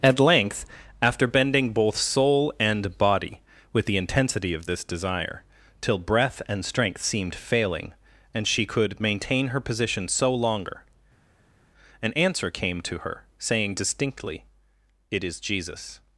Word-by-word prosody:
At 135 0 +7
length, 100 -7 +5 0.3
after 120 +2 +4
bending 135 -1 +3
both 110 -1 +2
soul 140 +2 +3
and 105 -3 +1
body 100 -3 +1 0.3
with - - +1
the 100 - +1
intensity 110 0 0
of 80 +1 -7
this 90 0 -4
desire, 90 -1 -5 0.4
till - - 0
breath 110 +8 +1
and 100 -4 -4
strength - - -1
seemed 95 -6 -1
failing, 110 -6 -1 0.4
and 110 -2 -2
she 115 +3 +3
could 105 -1 -1
maintain 110 +6 0
her 140 +2 -2
position 115 -5 -2
so 130 +7 +2
longer, 115 -6 -3 1.2
an 110 0 -2
answer 165 - +2
came 90 +1 -3
to - - -5
her, - - -9
saying 105 -4 0
distinctly, 100 +9 -3 0.7
'It 100 - -2
is 85 -3 -6
Jesus.' 95 -5 -6
110 Hz, 140 wpm, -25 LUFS, 95-130 Hz, 1.2 s, At